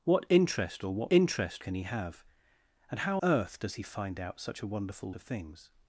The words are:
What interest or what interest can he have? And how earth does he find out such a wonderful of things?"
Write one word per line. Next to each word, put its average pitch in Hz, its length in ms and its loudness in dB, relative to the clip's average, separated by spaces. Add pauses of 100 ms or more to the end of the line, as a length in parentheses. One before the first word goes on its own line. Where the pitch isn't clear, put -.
What 170 260 4
interest 175 540 4
or 95 120 -2
what 110 160 -2
interest 175 540 4
can 98 140 -6
he 92 80 -4
have? 92 420 -6 (640)
And 107 100 -4
how 190 220 -2
earth 151 360 2
does - 160 -6
he - 80 -10
find 95 380 -6
out 90 200 -8
such - 220 -8
a 104 60 -6
wonderful 101 480 -6
of 92 80 -14
things?" 82 480 -10 (180)